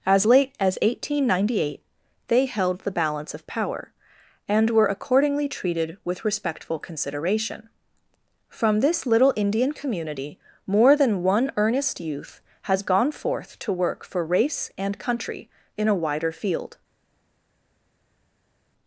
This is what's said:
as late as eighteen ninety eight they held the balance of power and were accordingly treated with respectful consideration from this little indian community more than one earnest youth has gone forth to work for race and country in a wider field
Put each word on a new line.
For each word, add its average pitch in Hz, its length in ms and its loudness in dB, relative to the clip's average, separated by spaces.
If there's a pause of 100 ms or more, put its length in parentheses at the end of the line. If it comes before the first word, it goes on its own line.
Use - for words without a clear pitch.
as 196 200 4
late 262 340 6
as 190 220 0
eighteen 277 460 0
ninety 208 300 2
eight 147 260 -2 (460)
they 254 180 2
held 185 340 -2
the - 120 -4
balance 151 420 -4
of - 120 -14
power 175 460 -6 (560)
and 220 220 2
were 220 160 4
accordingly 285 600 0
treated 170 600 -4
with 180 180 -4
respectful 170 540 -4
consideration 156 920 -6 (800)
from 214 320 0
this 311 260 0
little 240 300 4
indian 220 380 0
community 160 680 -6 (260)
more 226 300 6
than 233 260 2
one 202 360 2
earnest 233 420 -2
youth 151 400 -8 (220)
has 190 200 0
gone 208 300 2
forth - 460 -4
to - 160 -4
work 175 320 -2
for 175 180 -4
race 190 540 0
and 202 200 -4
country - 520 -6 (260)
in 214 100 0
a 208 140 2
wider 156 320 -2
field 165 460 -4 (2000)